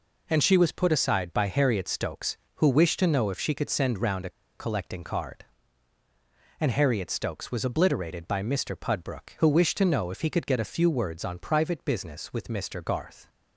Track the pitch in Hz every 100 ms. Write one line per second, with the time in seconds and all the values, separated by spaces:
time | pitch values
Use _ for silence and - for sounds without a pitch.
0 | _ _ _ 156 - 185 170 - 180 156
1 | - 101 87 - 101 139 139 107 - -
2 | 87 78 - - _ - 151 127 170 -
3 | 180 143 104 92 - 143 - - 131 101
4 | 107 95 90 _ _ _ 120 107 - 90
5 | 85 95 73 - - _ _ _ _ _
6 | _ _ _ _ _ _ 151 117 143 110
7 | 90 - 98 80 - 120 127 120 180 123
8 | 85 87 80 98 104 135 - 92 - 101
9 | 90 76 - - 156 151 175 - 185 135
10 | 90 98 160 170 - 123 107 - 170 139
11 | 90 80 95 90 - 151 156 165 - 113
12 | 85 73 - 117 - 110 - 90 82 87
13 | - - - _ _